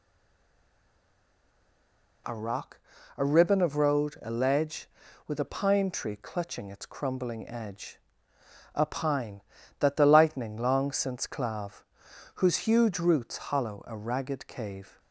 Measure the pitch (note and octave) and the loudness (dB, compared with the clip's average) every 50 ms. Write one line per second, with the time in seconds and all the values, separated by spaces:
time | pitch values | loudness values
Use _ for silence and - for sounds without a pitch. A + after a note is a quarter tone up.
0 | _ _ _ _ _ _ _ _ _ _ _ _ _ _ _ _ _ _ _ _ | _ _ _ _ _ _ _ _ _ _ _ _ _ _ _ _ _ _ _ _
1 | _ _ _ _ _ _ _ _ _ _ _ _ _ _ _ _ _ _ _ _ | _ _ _ _ _ _ _ _ _ _ _ _ _ _ _ _ _ _ _ _
2 | _ _ _ _ _ B2 A#2 A2 G#2+ A2+ A#2 C#3 D3 _ - - _ _ - - | _ _ _ _ _ -10 -8 -6 -4 -2 -4 -4 -4 _ -20 -20 _ _ -20 -20
3 | - - - - C#3 C#3+ D3 E3 F3 E3+ G3+ F#3+ F#3 D#3 C#3 D3 D3 D3 D3 D3 | -20 -20 -4 -2 0 4 6 6 6 6 4 2 2 0 2 2 2 4 4 2
4 | D3 D3 - - - A2+ A#2 A#2 B2+ C3+ C#3 D3 D#3+ D#3 - - - _ _ - | 0 -2 -6 -8 -8 -4 -2 0 2 2 2 2 0 -2 -6 -14 -14 _ _ -20
5 | - - - - _ - D3 C3+ C#3+ - - - - G3 G3+ G3+ G3 F#3+ - - | -20 -20 -20 -20 _ -6 -4 -4 -4 -6 -4 -2 2 2 4 4 2 0 -4 -4
6 | - A2+ G#2 - - - - F3+ E3+ - - - G#2 G2 G2 - - _ - - | -6 -6 -8 -8 -12 -6 -6 -6 -6 -4 -8 -10 -10 -10 -10 -12 -14 _ -8 -6
7 | D3 C3 C3 B2+ B2+ A#2+ A#2 A2+ - - A#2+ A#2+ A2 G#2 G2 - - - - _ | -4 -4 -4 -4 -4 -6 -6 -8 -8 -8 -8 -8 -8 -8 -10 -12 -16 -16 -16 _
8 | _ _ _ _ _ _ _ _ _ - - - - - - C#3 D3+ - - - | _ _ _ _ _ _ _ _ _ -20 -20 -20 -20 -8 -2 -2 -2 -2 -2 -4
9 | - D#3 D3 C#3 A#2+ G#2+ G2+ G2+ _ _ _ - - - _ _ - C#3 - - | -2 -2 -2 -2 -4 -8 -12 -14 _ _ _ -20 -20 -20 _ _ 0 0 4 6
10 | D3 C#3+ D3+ D#3 D#3+ D#3 - C3+ A#2+ G#2+ G#2+ A2 A#2 B2+ C3+ C3+ C#3 C#3+ - - | 6 8 10 8 8 6 2 -6 -6 -6 -6 -2 0 0 2 2 0 -2 -4 -4
11 | - C3 B2+ - - - - - C3 A2+ A2 G#2+ G2+ G2+ - - _ _ _ _ | -4 -4 -4 -6 -8 -8 -6 -4 -4 -4 -4 -6 -8 -8 -12 -18 _ _ _ _
12 | _ - - - - - _ - F#3+ F3+ E3 - - A3 A3+ A#3 A#3+ A3 E3+ - | _ -20 -20 -20 -20 -20 _ 0 2 2 2 0 0 2 4 4 4 2 0 0
13 | E3+ F3 E3 C#3 A#2 _ - - - - - C#3 B2 A2 G#2 G2+ - - A2+ G#2+ | 2 2 2 2 -2 _ -12 -12 -8 -4 -2 -2 -2 -2 -6 -10 -10 -10 -10 -8
14 | G#2 A2+ B2 C3+ C3 C3+ C#3 C3 - - - - A2+ G2+ G2 G2 F#2 - - _ | -4 -4 -4 -4 -2 -4 -8 -8 -8 -14 -10 -8 -8 -6 -8 -10 -12 -16 -20 _
15 | _ _ | _ _